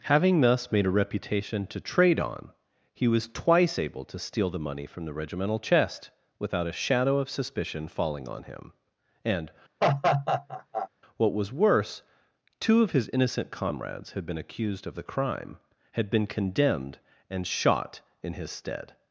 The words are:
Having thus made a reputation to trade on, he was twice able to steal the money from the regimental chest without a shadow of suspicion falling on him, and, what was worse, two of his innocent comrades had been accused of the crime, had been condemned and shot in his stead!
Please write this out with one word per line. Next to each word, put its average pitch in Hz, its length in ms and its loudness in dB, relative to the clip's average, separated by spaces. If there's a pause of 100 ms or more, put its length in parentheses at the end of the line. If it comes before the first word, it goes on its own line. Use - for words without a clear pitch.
Having 165 360 6
thus 123 300 4
made 101 160 4
a 95 40 4
reputation 101 760 0
to - 140 -8
trade 180 380 4
on, 62 340 -6 (420)
he 127 120 0
was 113 220 2
twice 170 500 2
able 69 280 -4
to - 120 -12
steal 98 300 -2
the 85 100 -4
money 71 280 -6
from 85 180 -10
the 78 80 -6
regimental 92 460 -4
chest - 520 0 (280)
without 95 280 -2
a 85 60 -4
shadow 131 460 0
of 135 100 -2
suspicion 85 580 -6
falling 76 420 -4
on 53 160 -10
him, - 280 -16 (520)
and, 87 280 -2 (1700)
what 107 160 2
was 101 180 -2
worse, 147 500 2 (560)
two 226 240 4
of 202 100 2
his 120 200 2
innocent 127 380 0
comrades 57 600 -6
had 90 140 -6
been 82 120 -4
accused 101 480 -6
of 78 100 -8
the 85 80 -8
crime, - 560 -6 (340)
had 107 180 -2
been 107 160 2
condemned 95 720 0 (300)
and 92 180 -4
shot - 540 0 (200)
in 85 120 -6
his - 180 -8
stead! - 420 -10 (160)